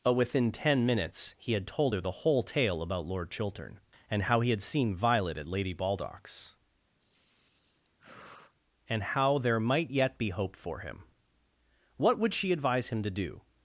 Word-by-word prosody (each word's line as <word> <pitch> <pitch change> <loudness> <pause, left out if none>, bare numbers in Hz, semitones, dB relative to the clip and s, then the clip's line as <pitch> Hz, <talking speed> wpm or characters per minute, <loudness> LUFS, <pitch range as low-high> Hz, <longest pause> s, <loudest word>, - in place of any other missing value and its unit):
But 125 - +5
within 125 -1 +2
ten 135 +1 +3
minutes 120 -4 0
he 120 - -3
had 100 -2 -2
told 135 +4 +1
her 105 - 0
the 90 +1 -6
whole 150 -6 +4
tale 105 - 0
about 85 -1 -4
Lord 90 -2 -5
Chiltern, 105 -4 -7 0.3
and 105 -2 0
how 120 +4 +4
he 120 +1 +2
had 110 -4 +1
seen 115 -5 +2
Violet 100 -6 +2
at 75 0 -8
Lady 95 0 -2
Baldock's, 95 +2 -5 2.3
and 110 -2 -1
how 135 +6 +3
there 115 -3 +2
might 135 +8 +2
yet 130 -1 +1
be 110 -4 -1
hope 95 +1 -4
for - - -8
him. - - -12 0.9
What 225 +2 +4
would 225 -2 +2
she 195 -2 +1
advise 125 -7 +1
him 110 -3 -3
to 105 - -3
do? 95 -3 -6
115 Hz, 170 wpm, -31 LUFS, 95-130 Hz, 2.3 s, But